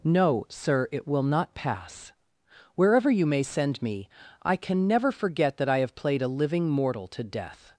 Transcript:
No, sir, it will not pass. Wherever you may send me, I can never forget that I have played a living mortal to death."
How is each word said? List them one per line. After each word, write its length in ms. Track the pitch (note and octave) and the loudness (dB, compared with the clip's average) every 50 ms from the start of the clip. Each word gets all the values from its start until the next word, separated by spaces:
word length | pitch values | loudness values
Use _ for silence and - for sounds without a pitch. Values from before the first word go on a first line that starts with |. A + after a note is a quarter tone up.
| - | 2
No, 420 | D#3+ E3+ F3+ F#3+ E3 B2+ G#2+ - _ | 2 4 4 4 4 2 0 -4 _
sir, 380 | - - - D#3+ C#3+ C3 B2+ - | -16 -6 -2 0 2 2 0 -2
it 160 | - B2 - | -4 -8 -4
will 160 | D3 C#3+ C#3 C3+ | -2 -2 0 2
not 300 | C#3 D3 D#3+ F3+ _ _ | 2 2 0 0 _ _
pass. 580 | - - C#3 A2 F#2 F2 - - - - - _ _ _ _ _ _ _ _ - - - _ _ | -6 -4 -4 -4 -4 -8 -16 -18 -20 -20 -20 _ _ _ _ _ _ _ _ -20 -20 -20 _ _
Wherever 360 | - F3+ G3+ A3+ B3+ A#3 D4 | 2 4 6 6 4 4 4
you 140 | B3 G3 E3+ | 4 4 4
may 180 | D3+ D3 C#3 C#3 | 4 2 2 0
send 380 | - - D#3 C#3+ C#3+ C3+ - | 0 -2 0 0 0 -2 -2
me, 280 | B2 A2+ G#2 G2 G2 _ _ - - - - _ | -4 -4 -4 -6 -10 _ _ -20 -20 -20 -20 _
I 140 | - - F#3+ | -2 -2 -2
can 320 | F3+ - - F#3 F#3 F#3 G3 | -2 -2 -2 0 0 2 2
never 240 | A3 A#3+ A#3+ C#4 | 2 2 0 0
forget 460 | A3+ - - F#3+ D#3 E3 D#3 C#3 - - | -2 -2 -6 -4 0 0 0 0 0 -2
that 100 | C#3+ C3+ | 0 0
I 100 | C3 C3+ | 2 0
have 160 | C3 A#2+ _ | 0 -2 _
played 260 | - - D3 C#3+ C3+ | -6 -2 -2 0 0
a 60 | C3 B2+ | -2 -4
living 420 | C3 C#3 D3+ C#3+ E3 F3 E3+ D#3+ | -2 -2 -2 -2 0 -2 0 0
mortal 380 | C#3+ C#3 C3+ C3 A#2+ G#2+ F#2 F#2 | 0 0 0 -2 -4 -6 -10 -12
to 140 | - - A#2+ | -10 -12 -10
death." 420 | G2+ - A2 F#2 - - - - - _ | -8 -8 -8 -10 -10 -14 -20 -20 -20 _